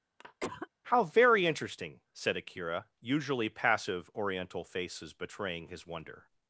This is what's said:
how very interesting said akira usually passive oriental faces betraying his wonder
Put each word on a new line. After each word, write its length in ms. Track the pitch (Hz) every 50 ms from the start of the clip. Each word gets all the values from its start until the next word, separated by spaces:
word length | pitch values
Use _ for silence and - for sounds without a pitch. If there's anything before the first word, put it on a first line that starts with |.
| _ _ _ _ - - _ _ - - - - - _ _ _ _ -
how 120 | 240 247
very 460 | 208 156 - 226 247 247 226 208 180
interesting 520 | 165 147 - 117 104 - - 92 78 69 - _ _
said 240 | _ - - 113 92
akira 540 | 90 - - - 95 87 82 85 92 - _ _ _
usually 500 | - 117 135 160 143 131 139 123 110 107
passive 580 | - - - 120 110 104 - - 92 90 - - _
oriental 500 | 120 104 101 92 92 92 - - 92 82
faces 480 | - - 95 90 82 - - 82 76
betraying 560 | - _ 92 - - - 104 95 85 85 82 76
his 160 | 87 80 -
wonder 460 | 85 85 82 78 - - - _ _ _ _ _